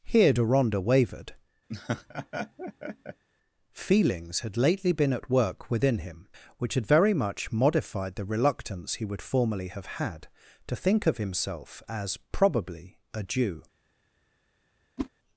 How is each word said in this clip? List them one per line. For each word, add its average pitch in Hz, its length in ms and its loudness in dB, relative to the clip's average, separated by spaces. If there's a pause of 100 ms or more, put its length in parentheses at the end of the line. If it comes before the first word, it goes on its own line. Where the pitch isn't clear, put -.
Here 190 300 6
Deronda 117 500 2
wavered. 120 520 2 (2250)
Feelings 98 680 0
had 107 160 -6
lately 175 360 2
been 143 200 2
at - 160 -4
work 120 420 0
within 120 280 2
him 82 300 -10 (300)
which 123 160 -4
had 117 120 0
very 185 260 6
much 110 380 -2
modified 110 640 0
the 101 100 -4
reluctance 107 720 -2
he 113 100 -6
would 101 160 -6
formerly 110 480 0
have 92 180 -10
had 95 420 -8 (400)
to 120 80 -2
think 202 300 2
of 151 100 2
himself 92 720 -6
as 104 280 -6
probably 92 840 0 (120)
a 110 100 -6
Jew. 98 420 -4 (1700)